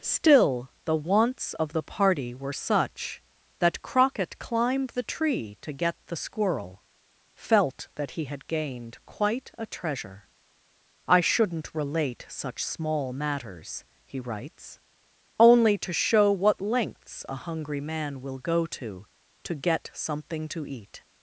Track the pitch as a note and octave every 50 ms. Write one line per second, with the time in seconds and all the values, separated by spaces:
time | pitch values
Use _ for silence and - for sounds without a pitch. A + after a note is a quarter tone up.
0 | - - - - - D#4+ D4 B3+ G3 D3 B2+ B2 C3 - _ _ _ - D#3+ D#3
1 | D3 E3 G3 G#3+ A3+ B3 C4 - - - - - D#3+ C#3+ - E3 - - - -
2 | G3+ G3 F#3 D3+ B2 A#2+ A#2+ C3 C#3 C#3 D3 - - - A3 F#3 C3+ - _ -
3 | - - - - _ _ _ _ _ _ _ _ F3 F3 - - - - - C4
4 | B3+ C4+ _ - F3+ _ - _ - - A#3+ A3+ A#3 B3 C4 C4+ C4+ B3 _ B3
5 | B3+ - - - D#4+ D#4 C4 D#3+ A2+ G#2 G#2 _ - D#3 C#3+ C#3 E3+ E3+ - _
6 | _ - E3+ - - - - A3 G#3 F#3+ D#3 A#2 G2+ F#2 F#2+ _ _ _ _ _
7 | _ _ _ _ _ _ _ - - - A3+ G#3 F3+ C3+ - - - _ _ -
8 | D3 C3+ - E3 D3+ A#2+ D3 C3+ - - E3 D#3 D#3 C#3+ B2+ B2 A#2+ A#2 A2+ -
9 | _ - - - G#3 G#3 A3+ C4 _ - - - A3+ - - - - E3 C#3+ -
10 | - G2 F#2+ G2+ _ _ _ _ _ _ _ _ _ _ _ _ _ _ _ _
11 | _ - F3 F3+ E3+ - - - A3 F3+ E3+ D#3+ D#3 - - D#3+ D3 C#3 D3+ E3
12 | D#3 C3 A#2+ _ - - - - - C3 - - - - - - D#3+ D#3 D#3 D3+
13 | C3+ B2+ B2+ C3+ D3 D3 C#3+ C#3 A#2 A2 F#2 E2+ - - - - - _ _ _
14 | _ _ - C3+ B2 B2+ A2 G#2 A#2 D#3 _ - - - - _ _ _ _ _
15 | _ _ _ _ _ _ _ - A#3 A#3 A#3+ A#3+ A3+ G#3+ G#3 G3 - - E3+ -
16 | - - - G#3+ G#3 G3+ G3+ F3+ F#3 G#3 - _ F#3+ G#3 A#3 B3 G3+ B2+ - _
17 | _ - - - - - C3+ C3 - E3+ E3 D#3+ D3+ C#3+ D3 C#3+ C#3+ D3+ D#3+ D#3+
18 | D#3 D3 C#3 C3 B2+ C#3 C3+ C3 - F3 E3+ E3+ E3 D#3+ - - C3 A2 F#2+ F#2
19 | F#2+ _ _ _ _ _ _ _ _ - E3+ C#3 - F3 D#3+ - _ - - -
20 | - - D3+ D3+ D3 _ E3 D#3 D#3 D3 - E3+ D3 - C#3 A#2 G2+ _ - -
21 | _ _ _ _